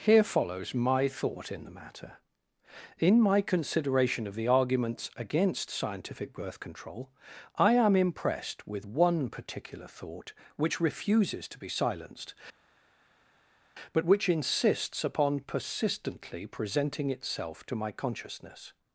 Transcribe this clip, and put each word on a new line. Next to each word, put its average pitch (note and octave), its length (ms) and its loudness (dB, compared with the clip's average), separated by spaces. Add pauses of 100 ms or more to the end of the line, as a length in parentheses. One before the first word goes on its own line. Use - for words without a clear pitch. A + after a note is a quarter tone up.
Here G#3+ 180 8
follows F#2 500 0
my C3 340 2
thought - 440 -4
in E2 120 -8
the F2+ 140 -14
matter: - 400 -16 (800)
In G#3 220 6
my G3+ 200 6
consideration C3+ 840 2
of G2+ 80 -6
the A2+ 120 0
arguments B2 720 2
against D#3 520 0
scientific - 640 -6
Birth F#2+ 300 -8
Control F#2+ 500 -12 (460)
I F#3+ 160 6
am A3 240 6
impressed - 680 0
with G#2 220 -6
one D3+ 460 2
particular - 560 -12
thought - 480 -12 (220)
which D#3+ 240 -2
refuses E3 680 0
to - 100 -14
be F#2+ 100 -10
silenced, - 680 -4 (1600)
but D#3+ 120 2
which F#3+ 280 4
insists - 760 0
upon C#3+ 360 0
persistently - 1040 -6
presenting C#3 640 -2
itself - 560 -8
to B2+ 80 -6
my G#2+ 160 -4
consciousness. - 840 -10 (220)